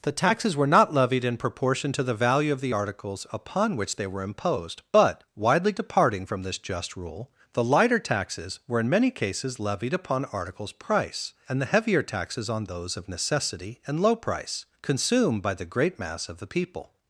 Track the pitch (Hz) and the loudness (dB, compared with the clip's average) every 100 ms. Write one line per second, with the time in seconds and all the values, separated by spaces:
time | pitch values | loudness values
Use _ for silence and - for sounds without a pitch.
0 | - - 190 226 226 147 139 180 214 151 | -2 2 2 2 0 2 6 6 6 6
1 | 123 127 123 120 120 - 131 131 147 135 | 4 4 0 0 -4 0 0 0 -2 -2
2 | 127 107 120 139 151 135 131 104 101 - | -2 2 4 4 2 0 0 -2 -2 -6
3 | 101 98 - 110 - 185 220 143 95 - | -8 -8 -8 -10 -4 -2 0 0 -4 -4
4 | 98 95 95 104 180 123 85 - _ 214 | -4 -4 -6 -4 -2 -2 -4 -14 _ 4
5 | 151 - _ - 110 156 196 202 220 - | 4 2 _ -2 2 4 2 -2 -2 4
6 | 143 101 92 101 92 - - 90 87 - | 4 2 -4 -4 -4 -8 -6 -6 -6 -10
7 | 87 85 120 _ _ - 117 147 233 233 | -10 -10 -14 _ _ -2 4 4 4 2
8 | - 110 92 - 90 - - 117 113 185 | 0 -2 -2 -8 -10 -12 -4 0 2 4
9 | 254 - 104 95 131 123 104 101 117 180 | 2 0 -4 -2 -6 -4 -4 -2 -4 -4
10 | - 131 135 104 87 - 104 - - 208 | -2 -4 -2 -6 -6 -8 -12 -12 0 0
11 | 95 - - _ - 135 135 208 226 175 | 0 -8 -12 _ -6 -4 2 0 4 0
12 | - 101 85 - 107 110 98 87 90 - | 0 -6 -6 -6 -4 -4 -4 -8 -6 -8
13 | 87 90 - 147 - 87 95 120 - 151 | -8 -6 -2 0 -2 -6 -12 -12 -6 0
14 | 208 226 - 170 - - - _ - 135 | 2 2 -2 -4 -6 -12 -12 _ -4 -2
15 | - 247 208 107 98 95 85 120 165 - | 2 2 4 2 -2 -4 -4 0 0 0
16 | 87 82 - 85 101 170 180 92 - _ | -8 -8 -10 -10 -6 -4 -4 -8 -14 _